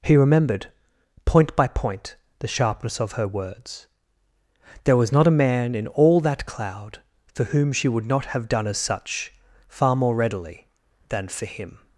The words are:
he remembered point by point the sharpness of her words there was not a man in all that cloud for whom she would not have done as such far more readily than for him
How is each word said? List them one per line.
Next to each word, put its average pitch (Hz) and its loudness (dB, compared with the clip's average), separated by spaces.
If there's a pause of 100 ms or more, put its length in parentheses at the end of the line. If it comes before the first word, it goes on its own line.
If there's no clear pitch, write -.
he 151 6
remembered 139 4 (580)
point 160 4
by 139 2
point - -6 (240)
the - -8
sharpness 113 -4
of 110 -4
her 110 -4
words 95 -10 (960)
there 131 4
was 117 2
not 151 6
a 170 6
man 123 0
in 110 -4
all 165 4
that 151 -4
cloud 104 -10 (340)
for 120 -2
whom 147 0
she 135 -2
would 113 -2
not 131 -2
have 117 -6
done 110 -2
as 104 -4
such - -6 (340)
far 131 0
more 123 0
readily 104 -4 (420)
than 98 -4
for - -10
him - -14 (180)